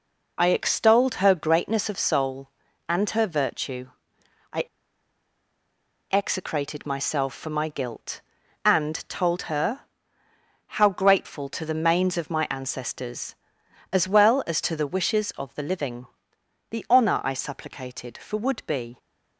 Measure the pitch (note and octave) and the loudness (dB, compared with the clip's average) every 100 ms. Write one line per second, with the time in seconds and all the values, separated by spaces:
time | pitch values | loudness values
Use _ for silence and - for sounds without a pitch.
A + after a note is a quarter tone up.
0 | _ _ _ - F3 F3+ - - A3 A3+ | _ _ _ 0 2 2 0 2 6 6
1 | C4 - G3 F3+ D#3 E3 - A3 - G3 | 4 4 4 4 4 2 2 -2 -2 -4
2 | - D3 C3+ C3+ C3+ _ _ _ - F3 | 0 2 0 -4 -14 _ _ _ -4 -2
3 | G3+ A3+ G#3+ D#3 C3+ - - B2+ C3 _ | 0 0 0 0 0 -2 -6 -6 -10 _
4 | _ _ _ _ _ D#3+ - _ _ _ | _ _ _ _ _ -6 -6 _ _ _
5 | _ _ _ _ _ _ _ _ _ _ | _ _ _ _ _ _ _ _ _ _
6 | _ G3+ - - - D3+ C#3+ D3 D3+ C#3 | _ -2 0 -6 -4 -4 -4 -8 -6 -6
7 | - D3 C3+ - D#3 D3 D#3 C#3+ B2 A#2 | -2 -2 -2 -4 -6 -4 -4 -4 -6 -6
8 | - - _ _ _ _ G#3+ F3 D3+ D#3+ | -12 -14 _ _ _ _ 2 2 0 -6
9 | - - F3+ F3 - D3 E3 C4+ _ _ | -10 -2 0 0 -4 -2 -2 -4 _ _
10 | _ _ _ _ _ _ _ - G#3 F#3 | _ _ _ _ _ _ _ 4 4 6
11 | G3 G3 - - C#3 - D#3 D#3+ E3 F3 | 4 4 2 -8 -8 -6 -4 0 2 4
12 | F#3 F3 D#3 D#3+ D#3 C3+ C3 - B2+ - | 2 0 -2 -2 -2 -4 -6 -6 -8 -8
13 | A#2+ B2 - - _ _ _ - _ F#3+ | -8 -8 -12 -16 _ _ _ -20 _ 0
14 | F#3 G#3 G#3 C4+ - D#3+ - D#3 D3 F#3 | 4 6 6 4 -2 -4 -4 -2 -2 -2
15 | - G#3+ G#3 - C3+ - D3 F3+ C3+ A#2+ | 0 -2 -2 -8 -8 -6 -4 -2 -4 -6
16 | B2+ _ _ _ _ _ _ A3+ - B3+ | -14 _ _ _ _ _ _ -8 4 4
17 | G#3+ C#3+ C3 C3+ - C3+ - - B2+ - | 6 2 0 -4 -6 -8 -10 -10 -10 -8
18 | A#2+ - - G#3+ A#3 B3+ - C#3 A#2+ A#2+ | -12 -12 -6 -2 -2 -2 -2 -4 -4 -12
19 | _ _ _ | _ _ _